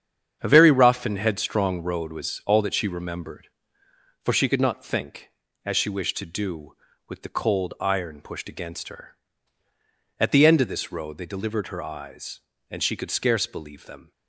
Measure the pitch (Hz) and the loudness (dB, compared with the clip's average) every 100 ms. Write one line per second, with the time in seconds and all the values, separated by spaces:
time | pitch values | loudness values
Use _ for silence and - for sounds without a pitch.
0 | _ _ _ _ 104 151 165 131 123 123 | _ _ _ _ 6 8 8 8 6 6
1 | 113 101 110 104 - 110 98 90 85 87 | -4 0 0 -2 -2 0 0 0 -2 -2
2 | 80 80 76 - - 107 101 - 101 87 | -4 -8 -10 -8 2 2 2 -4 -4 -4
3 | 87 87 80 76 - _ _ _ _ _ | -6 -8 -8 -14 -20 _ _ _ _ _
4 | _ _ - 117 127 127 131 - - 113 | _ _ -2 0 2 2 2 0 -4 -4
5 | 71 - - _ _ _ 101 98 107 98 | -4 -16 -20 _ _ _ -4 -2 -2 -4
6 | 90 - 90 95 101 82 73 _ _ _ | -6 -8 -8 -4 -4 -6 -12 _ _ _
7 | _ - - - 117 98 90 - 98 95 | _ -12 -8 -2 0 0 -2 -4 -2 -2
8 | 87 76 - 82 - 80 85 82 - - | -4 -12 -12 -10 -10 -10 -10 -10 -14 -16
9 | - _ _ _ _ _ _ _ _ _ | -18 _ _ _ _ _ _ _ _ _
10 | _ _ 110 139 151 165 107 90 - 85 | _ _ 2 6 8 6 2 -4 -6 -8
11 | 78 76 87 98 107 110 92 90 78 76 | -8 -8 -8 -6 -4 -4 -6 -8 -8 -8
12 | 71 67 - - _ _ _ 85 - 107 | -12 -14 -16 -16 _ _ _ -6 -6 -4
13 | 92 - 123 113 - 85 76 71 - 71 | -6 -2 0 0 -2 -8 -12 -18 -18 -20
14 | 73 _ | -20 _